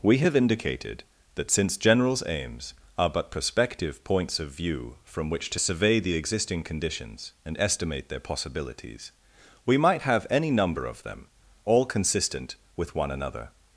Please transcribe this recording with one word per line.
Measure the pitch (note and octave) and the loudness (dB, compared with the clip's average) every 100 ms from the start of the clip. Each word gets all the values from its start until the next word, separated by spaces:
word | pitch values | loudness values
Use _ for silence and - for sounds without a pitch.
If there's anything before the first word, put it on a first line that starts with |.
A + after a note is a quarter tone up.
We | G2+ C3 | 6 6
have | E3+ | 6
indicated | C#3+ B2 A2+ - B1+ G#1+ A1 - _ _ | 4 4 2 0 -6 -8 -10 -14 _ _
that | - - | -8 0
since | - G2 - | 2 2 4
generals | A2 A#2 B2+ C3 | 6 6 4 0
aims | - D#2 B1 A#1 - - - - | -4 -6 -6 -10 -14 -16 -10 0
are | F2 | 0
but | E2+ - | 0 -2
prospective | - - - A#2+ - D#2+ - | -4 0 0 0 -2 -6 -6
points | - F#2+ F2 - | 0 0 0 -4
of | D2+ | -6
view | C#2 E2+ C#2+ A#1+ B1+ | -4 -4 -2 -6 -14
from | - - D#2 | -10 -6 -4
which | E2 - | -4 -4
to | F2+ | -4
survey | - E2+ G#2+ A2+ | -2 2 4 4
the | F#2 E2 | 2 -2
existing | D2+ A2 - F2 | -2 -4 -2 -4
conditions | - D#2 D#2+ - A1+ G#1+ - _ D#2+ | -4 -4 -4 -6 -12 -14 -16 _ -10
and | D2+ | -2
estimate | F#2+ - E2+ C#2 - | -2 0 -2 -4 -6
their | C2+ | -10
possibilities, | - D2+ C#2 C#2+ C2 - B1 A1+ - _ _ _ - - - | -6 -6 -4 -6 -8 -10 -14 -14 -18 _ _ _ -20 -6 2
we | C3+ | 4
might | E3 D#3+ | 4 2
have | C#3 A2+ - | 2 2 2
any | C3+ D#3+ | 0 4
number | A#2+ F#2 D2+ A#1+ | 2 2 0 -6
of | A1+ | -8
them, | - - - _ _ _ | -12 -14 -18 _ _ _
all | - A#2 | 4 4
consistent | C3 A2+ F#2 G#2 - C2+ B1+ - _ - | 4 0 0 0 -2 -4 -10 -16 _ -6
with | E2+ | -4
one | D#2+ D2 | -2 -4
another. | C2+ C#2 A1+ A1+ _ _ | -4 -6 -8 -14 _ _